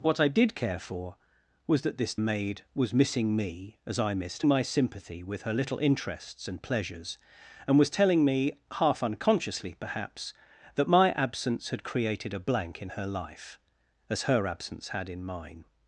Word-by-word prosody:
What 160 0 +2
I 150 -2 +6
did 225 - +4
care 90 -2 -2
for 90 +1 -9 0.5
was - - +3
that - - -2
this - - -1
maid 105 -2 -1
was 125 -3 0
missing 125 -5 +3
me 100 +1 -5
as - - -4
I 105 -1 +1
missed 90 - -5
my 140 -2 +6
sympathy 100 - -2
with 100 +1 -7
her 110 -1 -2
little 135 +3 -1
interests 140 -2 -1
and - - -8
pleasures - - -4 0.5
and 140 +1 +6
was 145 -1 +8
telling 175 -2 +5
me, 135 +1 +2 0.2
half 155 -5 +2
unconsciously, 145 - 0
perhaps, - - -7 0.4
that 145 - +2
my 185 +1 +7
absence 130 -3 -2
had - - -5
created 110 -4 -2
a 100 - -5
blank 95 -5 -2
in 95 - -8
her 95 +1 -7
life, 90 -5 -8 0.5
as - - -1
her - - +3
absence - - -7
had 95 -2 -5
in 90 0 -9
mine. 85 -3 -10
110 Hz, 175 wpm, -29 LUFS, 95-140 Hz, 0.5 s, was